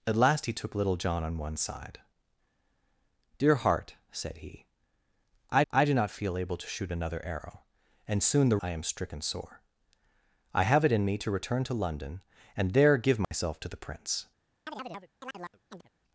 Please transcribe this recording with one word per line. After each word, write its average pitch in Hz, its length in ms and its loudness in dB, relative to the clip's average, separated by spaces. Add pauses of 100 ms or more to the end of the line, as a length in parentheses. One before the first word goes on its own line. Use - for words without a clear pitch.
At 110 80 0
last 135 300 4
he 113 80 -4
took - 220 -8
Little 98 220 2
John 85 260 0
on 82 140 -2
one 78 200 -4
side. - 420 -8 (1400)
"Dear 147 180 6
heart," 98 400 0 (160)
said - 260 -8
he, - 280 -16 (840)
"I 139 200 4
I 143 140 4
do 147 100 4
not 107 160 2
feel 92 280 -4
able 90 200 -2
to - 100 -12
shoot 90 240 -6
another 82 320 -4
arrow, - 380 -8 (440)
and 104 160 0
soon 139 280 4
the 107 120 4
I 90 80 -2
am 82 120 -6
stricken - 400 -6
sore. - 400 -10 (920)
I 95 120 2
have 143 200 6
it 143 80 4
in 104 120 4
me 101 140 2
to - 120 -4
return 123 340 -2
to 127 100 -4
London 82 480 -4 (340)
and 95 160 0
there 143 240 8
give 123 220 2
myself 87 420 -4
to - 80 -8
the - 80 -10
Prince. - 500 -10 (1900)